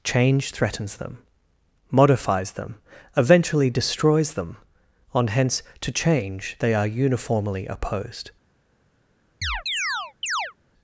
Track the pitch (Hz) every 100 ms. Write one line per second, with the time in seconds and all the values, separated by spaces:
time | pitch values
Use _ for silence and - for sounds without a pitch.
0 | - 123 127 135 - - 113 - 104 -
1 | - - _ _ _ _ _ _ _ 127
2 | 139 127 - 95 95 - - - _ -
3 | - - 123 175 165 151 135 117 - -
4 | 156 156 151 - 85 - _ _ _ _
5 | _ 123 120 120 131 - - - - -
6 | 160 151 98 95 - - 120 110 104 113
7 | 135 120 - 110 104 95 - - - 101
8 | 113 - - _ _ _ _ _ _ _
9 | _ _ _ _ - 960 - - - -
10 | - _ - 1047 698 - _ _